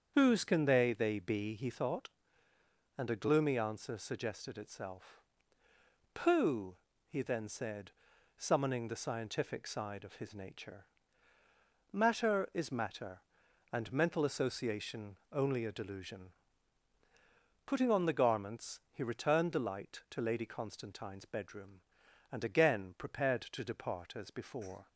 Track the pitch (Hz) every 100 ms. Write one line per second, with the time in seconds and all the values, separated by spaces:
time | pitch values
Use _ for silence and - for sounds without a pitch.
0 | _ - 262 220 - 170 143 127 120 110
1 | 110 104 92 107 104 107 123 - 127 190
2 | - _ _ _ _ _ _ _ _ -
3 | 117 113 143 151 151 127 107 107 - 110
4 | - 117 117 98 - 107 107 - 98 92
5 | - - _ _ _ _ _ _ _ _
6 | _ - 339 349 208 117 92 87 _ _
7 | _ 143 120 117 107 - 117 104 98 _
8 | _ _ _ _ - 156 135 123 113 113
9 | - 113 110 - - 120 - - 104 101
10 | 101 - 110 104 95 - - 98 _ _
11 | _ _ _ _ _ _ _ _ _ 196
12 | 226 220 226 202 185 175 147 123 110 -
13 | 101 92 _ _ _ _ _ 120 110 135
14 | 165 170 143 - 131 - 120 104 - 117
15 | 104 98 _ 147 139 127 113 101 98 98
16 | 92 98 92 _ _ _ _ _ _ _
17 | _ _ _ _ _ _ - 262 254 208
18 | 170 139 123 107 101 113 - - _ -
19 | 117 117 151 156 170 156 110 98 - -
20 | _ - 113 117 113 - 110 - 107 -
21 | 101 95 - 110 98 107 98 95 _ _
22 | _ _ _ 120 110 123 160 110 95 -
23 | 127 - 139 120 - - 127 113 - 90
24 | 87 117 95 - - 131 98 95 101